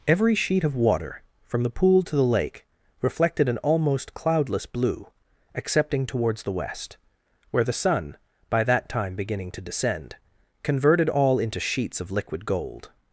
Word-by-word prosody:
Every 220 +9 +5
sheet 190 -2 +1
of 150 -3 0
water, 115 -3 +1 0.2
from 120 0 -2
the 120 - 0
pool 185 +8 +5
to 160 - -6
the 140 - +5
lake, 120 -4 0 0.4
reflected 160 -3 +2
an 120 -1 0
almost 150 -3 +1
cloudless 160 -4 0
blue, 125 0 -3 0.5
excepting 150 -3 0
towards 115 -3 -2
the 100 - -3
west, 90 -2 -7 0.5
where - - +3
the - - -2
sun, 75 - -1 0.3
by 115 0 +3
that 125 +2 +2
time 95 -6 -4
beginning 95 -2 -5
to - - -10
descend, - - -3 0.5
converted 150 +4 +4
all 135 -2 +3
into 115 -1 -3
sheets - - -2
of - - -8
liquid - - -5
gold. - - -5
135 Hz, 160 wpm, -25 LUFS, 115-155 Hz, 0.5 s, Every